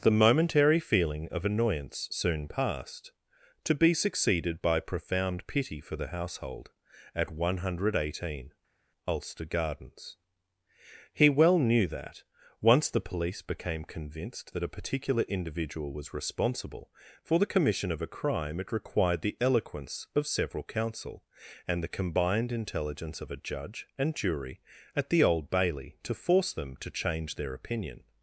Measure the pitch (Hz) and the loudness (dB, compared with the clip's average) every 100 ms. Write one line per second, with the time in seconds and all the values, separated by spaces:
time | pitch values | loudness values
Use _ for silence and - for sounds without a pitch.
0 | 117 107 110 143 165 151 147 160 - 101 | 6 8 8 6 4 4 4 4 2 2
1 | 82 76 80 85 92 107 117 78 69 - | 2 -2 -4 -2 0 0 0 0 -4 -10
2 | - - 92 78 76 - 127 71 58 - | -10 -2 0 0 -4 -4 -4 -4 -8 -16
3 | - _ _ _ _ _ - 147 165 170 | -20 _ _ _ _ _ -2 4 4 4
4 | 202 - - 87 85 82 87 82 - 87 | 0 0 2 2 0 0 2 2 0 -6
5 | - 92 95 90 - 139 131 76 - 73 | -2 0 0 -2 -4 -4 -4 -8 -6 -6
6 | 69 87 87 - 67 60 - _ _ - | -4 -4 -6 -6 -8 -10 -14 _ _ -20
7 | - 87 82 80 85 92 95 87 104 92 | -8 -4 -4 0 0 2 -2 0 0 0
8 | 76 - 87 73 65 _ _ _ _ _ | -2 -4 -6 -6 -10 _ _ _ _ _
9 | - 80 - - 80 85 78 73 67 - | -4 -4 -4 -10 -4 -2 -2 -4 -12 -16
10 | - - _ _ _ _ _ _ - - | -20 -20 _ _ _ _ _ _ -20 -20
11 | - - 151 139 165 180 120 117 87 73 | -20 4 4 8 6 6 4 4 2 -2
12 | - - _ _ - _ 107 139 - 113 | -10 -16 _ _ -20 _ 6 6 4 -2
13 | - 90 85 - - 85 87 80 78 85 | -2 -2 -2 -4 -8 -6 -4 -6 -6 -8
14 | 73 78 98 - - - 82 - - 135 | -8 -8 -8 -10 -10 -6 -6 -6 -4 -4
15 | - 117 107 95 82 78 78 78 73 73 | 0 0 0 -2 -2 -4 -4 -4 -6 -6
16 | 73 76 - - 110 123 73 55 - _ | -8 -8 -8 -2 -2 -2 -10 -12 -14 _
17 | - - _ 170 202 190 139 98 92 80 | -20 -20 _ 2 4 4 4 2 -2 -2
18 | 82 - 147 107 76 82 92 110 - - | -6 -4 -2 0 -2 -4 -4 -6 -2 2
19 | 92 87 101 - 127 127 - 76 67 - | 4 2 -2 0 2 2 0 -10 -10 -12
20 | - - 147 - 80 80 - 110 113 - | -2 -2 -2 -2 -2 -4 -4 -2 -2 -4
21 | 67 52 _ _ - - - 87 80 - | -10 -12 _ _ -20 -12 -4 -2 -2 -2
22 | 92 85 87 104 117 120 110 85 76 73 | 0 2 2 2 0 -4 -4 -4 -4 -4
23 | 80 - 69 71 - 71 76 117 - - | -8 -8 -8 -8 -6 -6 -6 -12 -14 -4
24 | 147 151 95 76 65 - _ - - - | -4 -2 -2 -2 -4 -10 _ -20 -6 -6
25 | - 165 110 82 76 92 92 71 67 - | 0 4 6 4 2 0 2 -2 -10 -14
26 | - 117 - 185 185 - 69 67 - - | -8 -4 2 2 2 -6 -8 -8 -10 -4
27 | 90 80 80 - 69 65 - 117 80 57 | -4 -2 -4 -6 -6 -6 -6 -6 -6 -10
28 | _ _ | _ _